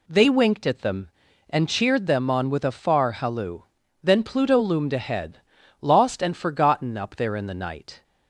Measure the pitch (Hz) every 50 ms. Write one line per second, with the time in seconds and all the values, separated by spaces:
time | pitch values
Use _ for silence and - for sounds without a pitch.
0 | _ _ 160 196 220 277 262 262 240 214 214 - - 147 123 _ - 107 95 95
1 | 95 - _ _ _ _ _ _ _ - - 156 160 151 - - 226 254 262 262
2 | 196 165 147 127 131 131 127 131 131 135 139 143 - 135 123 - - 175 160 147
3 | 135 120 107 - 135 120 117 117 101 87 87 - _ _ _ _ _ _ _ _
4 | - 175 190 226 220 - - 262 269 269 269 247 226 196 170 156 147 139 135 127
5 | - - 123 98 82 80 - _ _ _ _ _ _ _ _ _ - 143 147 190
6 | 240 262 - - 175 175 170 - - 170 143 147 151 147 143 - 135 123 113 107
7 | 98 - - - 123 110 104 104 101 98 95 90 92 85 80 73 - - - -
8 | _ _ _ _ _